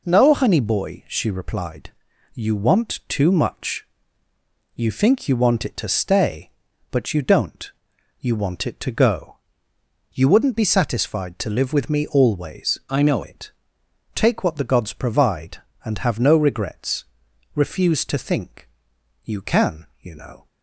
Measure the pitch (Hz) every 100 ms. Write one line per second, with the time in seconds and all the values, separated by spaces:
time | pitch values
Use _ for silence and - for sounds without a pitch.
0 | - 175 277 294 247 165 107 104 85 87
1 | _ - 113 92 - 104 87 80 - _
2 | _ _ _ - 110 104 107 196 226 -
3 | _ - 151 190 110 _ - - _ _
4 | _ _ _ _ _ _ _ - 113 -
5 | 220 262 - 123 120 120 - - 107 -
6 | - 196 135 78 - _ _ _ _ 123
7 | - 151 131 185 101 _ - _ _ _
8 | _ _ 123 110 98 90 123 - - 117
9 | 120 85 - _ _ _ _ _ _ _
10 | _ - 131 208 262 226 208 202 156 117
11 | - 98 90 - 113 107 131 151 131 147
12 | 151 139 127 95 85 - - - _ 135
13 | 147 120 - - - _ _ _ _ _
14 | _ - 226 220 180 151 123 123 110 -
15 | 127 113 123 82 80 - _ _ 113 110
16 | 120 107 127 160 151 113 98 - - -
17 | - _ _ _ _ - 143 - 180 156
18 | - 135 - 156 90 - _ _ _ _
19 | _ _ - 101 - 185 180 78 - _
20 | 92 78 - - _ _